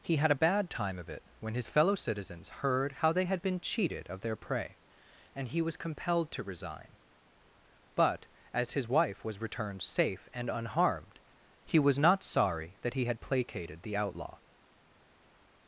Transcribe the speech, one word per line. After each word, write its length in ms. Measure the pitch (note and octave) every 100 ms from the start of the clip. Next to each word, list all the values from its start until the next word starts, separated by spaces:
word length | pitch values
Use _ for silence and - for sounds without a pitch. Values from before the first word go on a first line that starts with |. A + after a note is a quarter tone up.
He 120 | -
had 160 | D#3 D3+
a 140 | C#3+
bad 240 | E3 G3+ F#3+
time 280 | - G2+ F#2
of 120 | E2
it 140 | D2+ - -
when 140 | A2
his 140 | A#2+ A#2
fellow 260 | D3+ F3
citizens 560 | G3+ - G2+ F#2+ E2+ -
heard 440 | - C#3 B2+ C#3
how 200 | C3+ D#3+
they 120 | E3
had 160 | F3+ F#3
been 180 | F#3+ F3+
cheated 480 | - - F#3 D#2+ -
of 140 | F#2+
their 140 | A2+
prey, 420 | A2 - B2+ F#2+ - - - - - -
and 120 | C3+ B2+
he 140 | D#3
was 160 | E3 -
compelled 540 | E3 D3+ - F3 D#3+
to 120 | -
resign, 540 | G2 F2+ E2+ D#2+ - - _ - _ _ - - _ _ _
but 320 | - D#3 F2+ - - -
as 200 | A#2+ B2
his 180 | C#3+ A2+
wife 340 | C#3 D3 G2
was 180 | A2 G2+
returned 420 | A2 - G#2 F#2+
safe 440 | - - C#3 F#2 -
and 160 | B2 A#2+
unharmed 680 | A2+ A#2 D3 F3 E2 D#2 - - - - _
he 140 | - D#3+
was 220 | C#3 C3
not 240 | D3+ G3
sorry 540 | - C3+ G2+ E2 D#2+ -
that 140 | -
he 100 | C3
had 160 | A#2+ -
placated 600 | - C3 B2 G2 E2+ E2+
the 120 | G#2+
outlaw. 440 | G#2 G#2 E2+ - - - _ _ _ _ _ _ _ - _ _ _